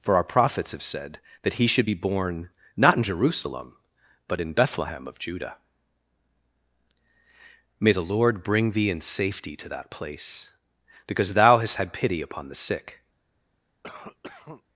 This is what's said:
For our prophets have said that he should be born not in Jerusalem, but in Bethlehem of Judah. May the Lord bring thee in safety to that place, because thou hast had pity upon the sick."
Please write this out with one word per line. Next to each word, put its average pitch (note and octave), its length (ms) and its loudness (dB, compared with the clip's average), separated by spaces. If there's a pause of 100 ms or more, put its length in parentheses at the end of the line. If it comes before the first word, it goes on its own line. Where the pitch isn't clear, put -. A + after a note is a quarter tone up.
For G2+ 140 2
our F2 80 4
prophets - 480 2
have - 120 -8
said C#2+ 360 -8 (240)
that G2+ 100 0
he A#2+ 140 2
should A2+ 200 2
be G#2+ 100 0
born F2+ 560 -4 (260)
not B2 220 6
in A#2 80 0
Jerusalem, E2 720 -2 (520)
but F2 120 -2
in D#2+ 120 -4
Bethlehem D#2 560 0
of - 100 -16
Judah. F2 380 -8 (2250)
May G#2+ 120 6
the F2+ 120 2
Lord G#2 400 0
bring A2 280 2
thee G#2 180 2
in E2+ 100 -4
safety F#2+ 560 -4
to - 140 -14
that C#2 240 -10
place, - 600 -8 (560)
because G2 260 -2
thou A#2 240 8
hast A2+ 180 -2
had F#2 180 -4
pity F#2 280 -2
upon C#2 280 -10
the C#2+ 60 -12
sick." - 480 -6 (1700)